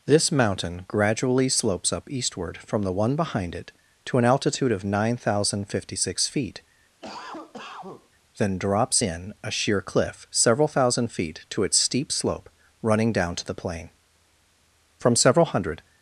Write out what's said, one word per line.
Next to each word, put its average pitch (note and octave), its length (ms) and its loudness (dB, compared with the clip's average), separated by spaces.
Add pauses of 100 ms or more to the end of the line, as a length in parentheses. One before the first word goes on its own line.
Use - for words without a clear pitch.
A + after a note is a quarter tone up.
This D3+ 260 4
mountain F#2 560 0
gradually B2+ 600 2
slopes G2 460 0
up E2+ 160 -8
eastward F#2 480 -6
from - 240 -2
the F#2+ 120 0
one G#2+ 220 2
behind A2 380 -2
it - 180 -12 (340)
to - 120 0
an A#2+ 80 6
altitude C3+ 460 2
of F#2+ 120 0
nine G#2 320 2
thousand G#2 500 0
fifty - 380 -4
six - 240 -2
feet, - 360 -6 (1700)
then G2 220 0
drops G2+ 420 2
in F#2 420 -4
a G#2 100 -8
sheer G2+ 300 0
cliff - 500 -2
several B2+ 360 4
thousand B2 460 0
feet D#2+ 380 -6
to A2 120 -2
its F2 140 0
steep - 340 0
slope - 380 -4 (320)
running A2 320 2
down F2 240 0
to - 80 -10
the G#2 100 -6
plain. E2+ 360 -8 (1080)
From A#2+ 160 4
several C3+ 300 6
hundred F2 380 -4 (180)